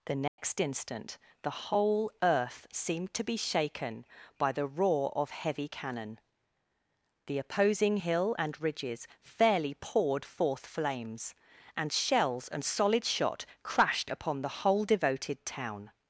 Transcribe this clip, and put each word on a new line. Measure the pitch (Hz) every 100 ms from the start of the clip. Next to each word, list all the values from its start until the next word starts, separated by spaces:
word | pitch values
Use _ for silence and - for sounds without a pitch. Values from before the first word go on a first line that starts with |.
The | -
next | 139 143 _ - -
instant | 151 139 - 113 - - _ _
the | 143
whole | - - 208 208 214 220 _
earth | 185 143 123 - -
seemed | - - 170 185
to | -
be | 226 233
shaken | - 170 151 - 131 113 - - - _
by | 139
the | 131
roar | 143 143 196 147 139
of | - 147
heavy | - 160 147 147
cannon. | - 139 120 107 110 _ _ _ _ _ _ _ _ _ _ -
The | 139
opposing | - - 202 208 208
hill | 208 170 170 196 -
and | 160 147
ridges | 156 - 131 117 - -
fairly | - - 226 190 143
poured | 143 - 220 156 139
forth | - - 160 135 -
flames, | - 147 131 113 113 - - _ - - -
and | 151
shells | - - 254 147 123 -
and | 151
solid | - - 202 226
shot | - - 139 - - -
crashed | - - 214 - -
upon | - 170 139
the | 139 -
whole | 196 196
devoted | 208 208 143 135 - 139 -
town. | - 120 104 104 _